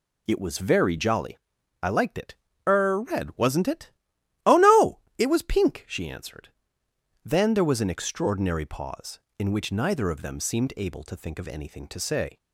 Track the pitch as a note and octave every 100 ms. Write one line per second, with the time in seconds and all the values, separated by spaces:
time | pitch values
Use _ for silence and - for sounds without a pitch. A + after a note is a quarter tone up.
0 | _ _ - A2 F#2 - F#2+ F#3+ A#2+ E2
1 | A2 A2 C2 - _ _ _ _ F2+ B2
2 | B3 - - - _ _ - G3 G3 F#3+
3 | B3 D#4 D2 - B2 C#3+ F#3+ E4 - _
4 | _ _ _ _ - D#4+ G4 A4 - -
5 | _ - B3 E4 - G4 G4 - - -
6 | D#2 C2 - - _ _ _ _ _ _
7 | _ _ - D#3+ G#3+ G#3+ E3 A#2+ G2 E2+
8 | - - G#2 G2 F#2+ E2 D2+ - C2+ -
9 | - - _ - G2+ G#2 - G2 D#3 F3
10 | F#2 D2 D2+ C#2 - A#2 C3 - F#2+ -
11 | - F#2+ F2 D#2+ F2+ D#2 D2 - C#2+ F2+
12 | - D3 D2+ - _